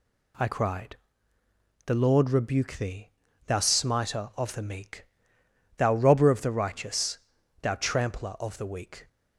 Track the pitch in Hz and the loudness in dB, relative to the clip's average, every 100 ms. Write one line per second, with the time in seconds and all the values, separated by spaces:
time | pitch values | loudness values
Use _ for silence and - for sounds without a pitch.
0 | _ _ _ - 117 - 104 92 117 - | _ _ _ -6 -4 0 -2 -2 -10 -20
1 | _ _ _ _ _ _ _ _ - 120 | _ _ _ _ _ _ _ _ -2 2
2 | 123 139 131 131 117 135 127 - 98 95 | 4 4 4 2 2 -2 -2 -6 -8 -8
3 | 104 _ _ _ - 110 - - 127 117 | -18 _ _ _ -4 0 2 0 0 -2
4 | 113 117 104 - 123 - 101 95 98 - | -2 -6 -8 -6 -6 -6 -8 -10 -12 -20
5 | _ _ _ _ _ _ _ - 117 113 | _ _ _ _ _ _ _ 0 2 6
6 | 135 143 143 123 123 113 98 - - - | 6 8 6 4 -2 -2 -4 -6 -8 -4
7 | - - _ _ _ _ 107 92 - 131 | -4 -6 _ _ _ _ -6 -2 -2 0
8 | 120 - 104 - 113 - 101 95 - - | -2 -4 -10 -8 -10 -8 -8 -8 -12 -18
9 | - _ _ | -20 _ _